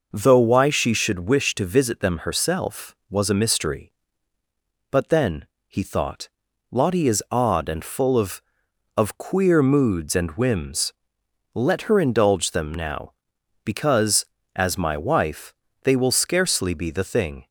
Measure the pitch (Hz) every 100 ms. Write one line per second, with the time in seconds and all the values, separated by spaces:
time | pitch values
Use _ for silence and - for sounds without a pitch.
0 | _ 101 135 127 113 123 143 143 120 107
1 | - 92 90 139 - - 92 113 120 -
2 | 98 82 - - - 180 - - - _
3 | _ 95 101 101 110 - 80 67 - _
4 | _ _ _ _ _ _ _ _ _ 135
5 | - 160 117 76 - _ _ - 92 92
6 | 71 - - _ _ _ _ 113 160 180
7 | 143 104 - 120 120 87 78 80 - -
8 | 131 123 98 - _ _ _ _ _ -
9 | 104 - - 190 190 165 135 143 127 90
10 | 76 92 85 78 127 98 71 69 - _
11 | _ _ _ _ _ 110 131 165 - 214
12 | 143 113 101 95 - 90 76 80 80 71
13 | - _ _ _ _ _ - 104 151 120
14 | 107 98 - _ _ - 92 90 82 76
15 | 95 156 82 73 - _ _ _ 135 131
16 | 127 - - 180 185 - 92 80 85 78
17 | 95 127 85 67 -